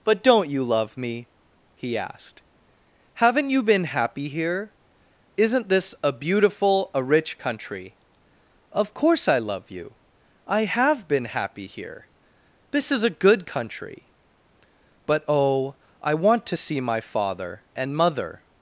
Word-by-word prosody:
"'But 215 -2 +2
don't 225 - +6
you 140 -2 -2
love 110 -2 -1
me?' 120 -1 -8 0.4
he - - -6
asked. - - -10 0.7
'Haven't 275 +5 +3
you 265 0 +3
been 210 -5 +4
happy 140 0 -3
here? 170 +7 -4 0.6
Isn't 225 0 +2
this 190 0 +2
a 145 - +3
beautiful 195 +5 +1
a 135 - 0
rich 155 +4 +1
country?' 105 -6 -8 0.7
"'Of 210 0 -2
course 325 0 +3
I - - +5
love 105 -5 -6
you! 90 -3 -14 0.5
I 215 +2 +1
have 245 - +1
been 140 -4 0
happy 100 -2 -6
here! - - -14 0.6
This 290 0 +3
is 260 -5 +2
a 235 - +4
good 195 -3 +4
country! 115 -5 -9 0.9
But 150 0 +1
oh, 135 -2 +1 0.3
I 150 0 0
want 210 +8 +3
to 175 - 0
see 155 -4 +1
my 115 -3 -2
father 100 -4 -5
and 135 +2 -5
mother!' 165 -1 -1
160 Hz, 140 wpm, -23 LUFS, 130-215 Hz, 0.9 s, don't